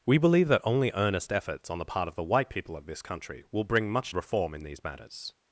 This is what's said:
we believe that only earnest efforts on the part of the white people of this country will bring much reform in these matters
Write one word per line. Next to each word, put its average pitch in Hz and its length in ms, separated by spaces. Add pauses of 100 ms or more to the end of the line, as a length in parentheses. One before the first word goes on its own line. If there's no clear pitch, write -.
we 131 140
believe 170 300
that 135 160
only 123 320
earnest 98 360
efforts 95 380
on 85 80
the 82 80
part 90 220
of 80 80
the 87 80
white 120 260
people 87 260
of 73 120
this 78 160
country - 480
will 107 120
bring 107 280
much 123 240
reform 87 380
in 76 120
these 73 200
matters - 480 (200)